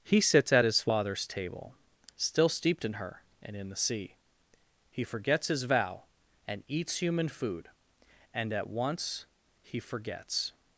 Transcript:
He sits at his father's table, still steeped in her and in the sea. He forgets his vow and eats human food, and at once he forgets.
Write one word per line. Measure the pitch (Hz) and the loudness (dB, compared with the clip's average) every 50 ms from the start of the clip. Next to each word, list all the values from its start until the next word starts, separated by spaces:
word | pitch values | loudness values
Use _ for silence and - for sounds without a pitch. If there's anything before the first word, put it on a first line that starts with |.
| _ | _
He | - 202 214 | 4 4 4
sits | 196 - - 147 - - | 6 8 6 6 6 8
at | 139 123 120 | 6 6 6
his | 113 - - | 6 4 2
father's | - 117 113 107 104 101 98 - - | 2 4 2 2 2 0 -2 -4 -6
table, | - - 98 92 87 - - - - - _ _ _ _ _ _ - _ | -6 -6 -6 -6 -6 -8 -10 -14 -16 -18 _ _ _ _ _ _ -20 _
still | - - - - - 160 165 | -6 -6 -2 2 4 4 4
steeped | - - - 180 165 - - | 2 2 2 0 0 2 -2
in | 110 107 | -4 -4
her | 104 98 90 - - _ _ _ _ | -4 -8 -10 -10 -14 _ _ _ _
and | - - 104 | -14 -10 -8
in | 101 98 95 | -8 -8 -6
the | 95 | -4
sea. | - - - 120 107 92 - - _ _ _ _ _ _ _ - _ _ _ _ _ _ _ | -2 -2 0 -2 -2 -4 -8 -12 _ _ _ _ _ _ _ -20 _ _ _ _ _ _ _
He | _ - | _ -6
forgets | 120 - - 110 104 135 147 156 - - | -4 -4 -6 -4 2 2 2 2 2 -2
his | 160 135 127 | -2 -2 2
vow | 123 135 120 101 90 92 - - _ _ _ _ _ _ _ _ | 2 2 2 2 0 -6 -12 -16 _ _ _ _ _ _ _ _
and | - 104 101 - - | -8 -8 -8 -6 -6
eats | 139 160 175 - - - | -4 -4 -2 -2 -2 0
human | 180 170 170 165 165 151 | 0 0 0 0 -2 -2
food, | - - 135 113 90 82 - - _ _ _ _ _ _ _ _ _ _ _ _ | -4 -4 -4 -4 -4 -6 -10 -16 _ _ _ _ _ _ _ _ _ _ _ _
and | - 117 113 110 | -6 -4 -4 -2
at | 107 101 - | -2 -4 -4
once | - 104 113 123 139 165 - - - - - - _ _ _ _ _ _ _ | -4 -4 -2 -2 -2 -2 -4 -6 -6 -8 -8 -12 _ _ _ _ _ _ _
he | _ - - 117 | _ -8 -8 -8
forgets. | - - 131 113 107 113 - - - - - - - - _ _ _ _ _ | -6 -6 -10 -8 -6 -8 -10 -10 -8 -6 -4 -4 -4 -6 _ _ _ _ _